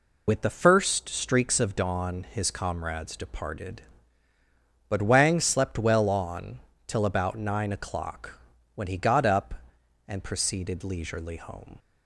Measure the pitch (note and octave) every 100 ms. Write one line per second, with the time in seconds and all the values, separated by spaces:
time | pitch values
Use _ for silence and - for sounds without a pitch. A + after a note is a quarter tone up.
0 | _ _ - A2 G#2 - F3 F#3+ - -
1 | - - - B2+ B2 - G#2+ G2+ F2+ F2+
2 | F2+ F2+ F#2+ - F#2 - F#2 F2 E2 D#2+
3 | D#2 - - - D2+ D#2+ F#2+ - - -
4 | _ _ _ _ _ _ _ _ _ G#2
5 | G2+ B2+ D3+ E3+ - - C3 - A2 A2
6 | G#2 G2 F2 F2 G2 A#2+ - _ - A#2
7 | G#2 G2+ F#2 A2 G#2 G#2 G#2 G2 - D#2+
8 | E2 - - - _ _ _ - F#2 F#2
9 | A2+ C3 A#2 G2 - - - _ _ _
10 | - G2+ - G2 - G2 F2+ F2+ F#2+ F2+
11 | D#2 E2 E2 E2 - G2+ - - _ _